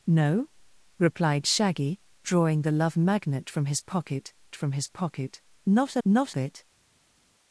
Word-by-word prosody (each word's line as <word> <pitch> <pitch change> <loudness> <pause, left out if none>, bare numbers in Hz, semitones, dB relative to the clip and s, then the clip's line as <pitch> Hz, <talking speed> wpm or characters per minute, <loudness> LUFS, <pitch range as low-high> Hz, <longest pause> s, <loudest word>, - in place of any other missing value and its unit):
"No?" 165 - +3 0.5
replied 155 -4 +2
Shaggy, 180 -5 +2 0.2
drawing 165 -4 +3
the 155 +1 0
Love 160 +1 +1
Magnet 170 -6 +1
from 155 -3 -2
his 145 0 -1
pocket 150 -7 -6 0.2
from 150 -3 -3
his 140 -1 -3
pocket; 145 -7 -7 0.2
"not 250 +8 +3
a 250 - +2
not 245 +8 +3
bit? 135 0 -6
160 Hz, 135 wpm, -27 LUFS, 145-190 Hz, 0.5 s, No